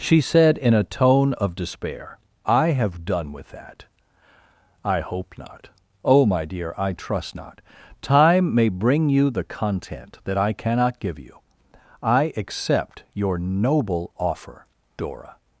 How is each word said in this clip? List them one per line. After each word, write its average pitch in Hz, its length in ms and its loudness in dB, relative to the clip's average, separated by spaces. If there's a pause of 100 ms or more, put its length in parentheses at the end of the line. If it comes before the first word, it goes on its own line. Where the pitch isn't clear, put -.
she 165 180 4
said 160 380 4
in 120 160 4
a 107 100 4
tone 135 520 2
of 98 180 -2
despair; 82 640 -8 (260)
"I 139 280 2
have 95 340 -2
done 85 260 -2
with 69 200 -14
that." - 340 -18 (960)
"I 95 160 0
hope 92 380 -8
not. - 320 -20 (340)
Oh, 135 220 6
my 90 180 0
dear, 82 320 -6
I 98 180 -2
trust - 420 -8
not. - 260 -16 (400)
Time 160 540 4
may 117 140 4
bring 123 400 0
you 139 200 4
the 110 140 -4
content - 800 -6
that 98 160 -2
I 104 140 0
cannot 120 460 0
give 85 200 -6
you. - 180 -20 (640)
I 127 340 0
accept - 680 -4 (100)
your 98 240 0
noble 95 800 0
offer, - 480 -6 (320)
Dora. 67 380 -10 (240)